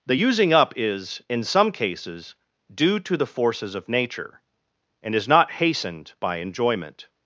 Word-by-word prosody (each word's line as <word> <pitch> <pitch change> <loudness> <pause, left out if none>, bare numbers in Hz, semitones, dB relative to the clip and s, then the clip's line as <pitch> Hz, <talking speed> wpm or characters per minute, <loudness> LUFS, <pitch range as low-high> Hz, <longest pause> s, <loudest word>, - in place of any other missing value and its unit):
The 125 - +2
using 220 - +3
up 160 - +6
is, 100 -4 -4
in 120 -1 -2
some 205 - +3
cases, 85 - -7 0.4
due 185 +7 +2
to 180 -1 -2
the - - -1
forces 115 -5 -3
of - - -9
nature, 120 0 -3 0.6
and 110 0 -6
is 110 +1 0
not 160 +3 +6
hastened 90 - -2
by 90 -1 -3
enjoyment. 95 +7 -4
120 Hz, 155 wpm, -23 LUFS, -, 0.6 s, up